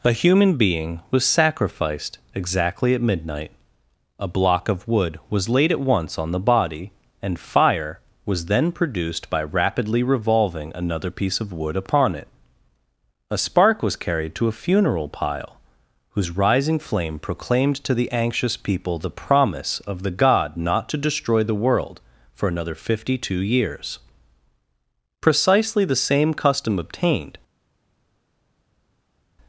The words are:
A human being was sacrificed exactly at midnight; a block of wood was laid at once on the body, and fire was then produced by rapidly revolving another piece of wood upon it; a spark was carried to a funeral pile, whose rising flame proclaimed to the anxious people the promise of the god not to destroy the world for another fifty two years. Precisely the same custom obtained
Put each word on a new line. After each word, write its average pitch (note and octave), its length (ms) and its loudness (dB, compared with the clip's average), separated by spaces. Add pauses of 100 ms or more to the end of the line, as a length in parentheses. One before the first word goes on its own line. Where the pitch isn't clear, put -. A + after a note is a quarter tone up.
A B2 100 4
human F#3 440 4
being E2+ 440 0 (100)
was B2+ 160 0
sacrificed F2+ 880 -2 (160)
exactly F2+ 640 0
at A#2+ 80 -2
midnight; D#2 480 -2 (680)
a G2 100 -6
block F2+ 400 2
of F#2 200 -2
wood F2+ 320 0 (100)
was G2+ 180 0
laid C#3 240 2
at E3+ 80 -2
once A2+ 380 0
on E2 140 -2
the F2+ 80 0
body, F#2+ 540 0 (280)
and F#2+ 180 -4
fire F#2 640 0 (240)
was F2 220 -2
then B2 240 2
produced G2 580 -4
by D#2 140 -2
rapidly G2 580 0
revolving A2 720 0
another E2+ 380 -4
piece - 280 -4
of G#2 140 -6
wood D#2 240 -4
upon A2+ 380 0
it; - 120 -12 (1000)
a G#2+ 80 -2
spark G#3+ 460 2
was G2+ 120 0
carried D#2+ 380 -4
to A#2 140 0
a A2 100 -2
funeral D#3 500 2
pile, - 540 -6 (520)
whose F2 220 -2
rising C3+ 440 2
flame E2 400 -2
proclaimed B2+ 560 0
to - 180 -4
the A#2+ 180 0
anxious A#2 460 -2
people F2+ 400 -2
the E2 140 -6
promise A#2 680 -2
of F#2 200 -8
the G2 80 -4
god F2+ 480 2
not E2+ 320 0
to D3+ 80 -2
destroy C#3 460 0
the G#2+ 100 -2
world G#2 480 -2 (320)
for - 160 -2
another E2+ 240 -4
fifty A#2+ 460 -2
two F#2 220 -2
years. G2+ 580 -2 (1200)
Precisely G3 640 4
the D3 100 0
same D3 380 2
custom B2+ 460 0
obtained F#2 580 -4 (2000)